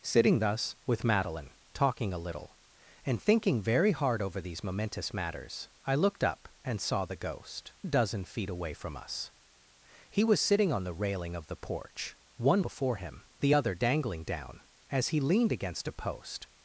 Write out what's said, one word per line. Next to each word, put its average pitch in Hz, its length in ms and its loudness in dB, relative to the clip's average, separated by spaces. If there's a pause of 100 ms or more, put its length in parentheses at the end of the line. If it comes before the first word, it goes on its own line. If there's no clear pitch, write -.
Sitting 220 360 6
thus 104 360 0 (120)
with 120 160 0
Madeline, 92 480 0 (240)
talking 123 360 0
a 90 60 -4
little, 82 400 -8 (480)
and 123 160 0
thinking 208 400 2
very 127 300 4
hard 131 280 0
over 98 220 -4
these 85 220 -8
momentous 101 500 -4
matters, 82 560 -6 (160)
I 135 80 0
looked 165 300 2
up - 260 -2 (160)
and 117 160 -2
saw 98 240 0
the 92 100 -6
ghost, - 640 -8
a 175 100 -8
dozen 113 320 2
feet 95 260 -4
away 87 240 -4
from 76 220 -8
us. - 380 -10 (760)
He 202 140 2
was 226 160 4
sitting 202 320 4
on 98 140 0
the 90 100 -4
railing 90 400 -2
of 82 140 -8
the 87 80 -6
porch, - 580 -8 (220)
one 160 260 4
before 127 360 0
him, 87 280 -10 (160)
the 139 140 6
other 117 220 4
dangling 117 500 0
down 73 360 -6 (300)
as 131 180 0
he 156 120 2
leaned 180 320 4
against 90 340 -4
a 90 60 -6
post. - 560 -8 (160)